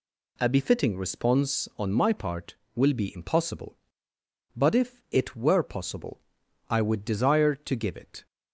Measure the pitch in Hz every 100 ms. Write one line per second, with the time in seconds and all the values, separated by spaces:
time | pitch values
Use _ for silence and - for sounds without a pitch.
0 | _ _ _ _ 123 135 - 240 123 92
1 | 95 - 120 131 139 - - - 101 107
2 | 202 214 95 85 - - _ - 143 123
3 | 101 92 - 165 - - - _ _ _
4 | _ _ _ _ _ 117 143 226 247 _
5 | _ 135 - 113 123 185 - 98 - 90
6 | 90 - _ _ _ _ _ 113 107 110
7 | 104 104 131 151 151 139 - 123 107 -
8 | - - _ _ _